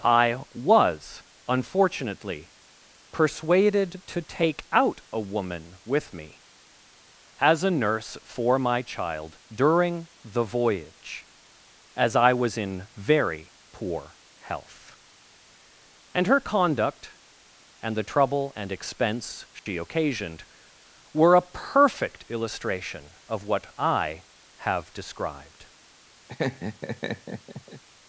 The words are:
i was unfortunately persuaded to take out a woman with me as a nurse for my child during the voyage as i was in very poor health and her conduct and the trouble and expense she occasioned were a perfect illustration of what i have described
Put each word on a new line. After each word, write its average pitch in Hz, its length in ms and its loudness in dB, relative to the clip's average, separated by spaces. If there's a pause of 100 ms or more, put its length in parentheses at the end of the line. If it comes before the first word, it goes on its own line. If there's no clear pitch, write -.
i 120 400 4 (100)
was 120 680 2 (240)
unfortunately 123 1040 -2 (580)
persuaded 185 960 2
to - 140 -6
take - 500 -2
out 247 300 2 (120)
a 113 60 -2
woman 92 640 -6
with 135 280 -2
me 78 280 -14 (960)
as 151 240 4
a 190 80 2
nurse 110 520 0
for 123 340 0
my 123 240 0
child 80 580 -8 (140)
during 165 540 2 (160)
the 117 200 -2
voyage 107 840 -4 (680)
as 120 200 0
i 123 180 6
was 123 240 0
in 98 380 -6
very 101 580 0 (180)
poor 80 460 -8 (200)
health - 600 -12 (1160)
and 180 100 2
her 254 140 4
conduct 156 720 0 (680)
and 110 160 -4
the 107 140 -2
trouble 139 460 0
and 98 160 -8
expense - 800 -4
she - 240 -10
occasioned 101 680 -4 (680)
were 170 220 8
a 180 60 8
perfect - 880 2
illustration 98 800 -6 (180)
of 107 160 -4
what 101 340 0
i 90 460 0 (360)
have 92 340 -2
described - 720 -10 (2500)